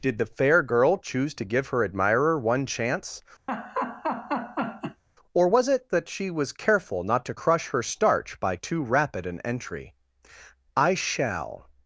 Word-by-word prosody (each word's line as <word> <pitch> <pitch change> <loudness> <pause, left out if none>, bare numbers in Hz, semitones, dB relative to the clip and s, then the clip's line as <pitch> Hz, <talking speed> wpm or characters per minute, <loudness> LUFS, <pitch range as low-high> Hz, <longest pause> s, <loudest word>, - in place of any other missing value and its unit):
Did 130 -4 -1
the - - 0
fair 135 +9 +4
girl 120 +8 +4
choose 145 -4 -4
to - - -6
give 130 +7 0
her 125 -3 +1
admirer 125 +12 +2
one 125 +2 +1
chance, 125 - -3 2.1
or 175 0 +5
was 250 +6 +4
it 255 -1 +1
that 175 -2 0
she 195 -2 -5
was 150 -6 -3
careful 195 - +1
not 120 +4 +1
to - - -9
crush 165 0 +2
her - - -1
starch - - +1
by 95 -2 -1
too 160 - -4
rapid 125 -7 0
an 85 -1 -7
entry? 120 0 -7 0.8
"I - - +4
shall - - -3
135 Hz, 150 wpm, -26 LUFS, 115-170 Hz, 2.1 s, or